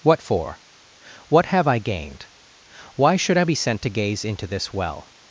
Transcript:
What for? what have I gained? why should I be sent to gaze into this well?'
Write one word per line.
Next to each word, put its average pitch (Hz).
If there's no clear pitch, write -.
What 156
for? 80
what 165
have 180
I 123
gained? 78
why 147
should 185
I 180
be 165
sent 117
to -
gaze 104
into 104
this 95
well?' 87